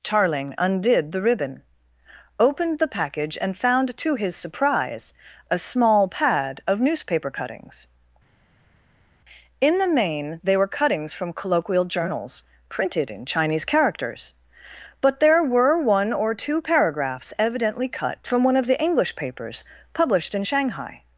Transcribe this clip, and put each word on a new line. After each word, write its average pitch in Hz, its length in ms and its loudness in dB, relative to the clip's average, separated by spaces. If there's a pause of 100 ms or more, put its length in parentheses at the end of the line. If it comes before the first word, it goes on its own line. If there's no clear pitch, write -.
Tarling 151 540 0
undid 185 540 2
the 185 100 -4
ribbon, 180 400 -2 (760)
opened 302 400 2
the 311 80 2
package 151 520 -4
and 190 160 -2
found 254 420 0
to 311 180 0
his 196 200 -2
surprise 165 800 -2 (380)
a 180 80 0
small 220 480 4
pad 147 580 -2
of 202 160 0
newspaper 247 480 -2
cuttings. - 560 -12 (1700)
In 330 200 4
the 381 80 2
main 165 560 -2
they 190 120 4
were 196 120 2
cuttings 170 440 -2
from 175 220 -4
colloquial 180 520 0
journals 165 580 -4 (260)
printed 170 400 -2
in 107 160 -12
Chinese 156 400 0
characters, 220 680 -2 (680)
but 269 180 2
there 311 220 6
were 269 400 4
one 208 320 2
or 220 220 0
two 302 260 -2
paragraphs 151 800 0
evidently 233 480 0
cut - 360 -6
from 247 200 2
one 262 120 4
of 254 120 2
the 254 120 2
English 302 360 0
papers 123 480 -8 (300)
published 247 420 2
in 202 80 0
Shanghai. 202 640 -4 (120)